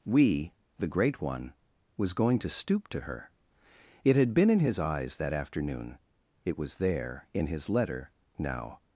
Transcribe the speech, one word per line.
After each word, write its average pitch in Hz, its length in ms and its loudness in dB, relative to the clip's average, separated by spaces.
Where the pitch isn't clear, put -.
We, 104 480 2
the 92 80 0
great 82 340 0
one, 65 320 -6
was 92 180 -2
going 117 260 2
to 90 100 -4
stoop - 400 -2
to - 120 -6
her. - 300 -12
It 135 120 6
had 127 180 4
been 185 160 6
in 220 100 4
his 127 200 2
eyes 73 380 -2
that 73 160 -2
afternoon; 69 680 -4
it 85 140 -2
was 73 180 -6
there, 69 600 -2
in 82 120 0
his 76 220 -6
letter, 73 420 -2
now. 62 400 -4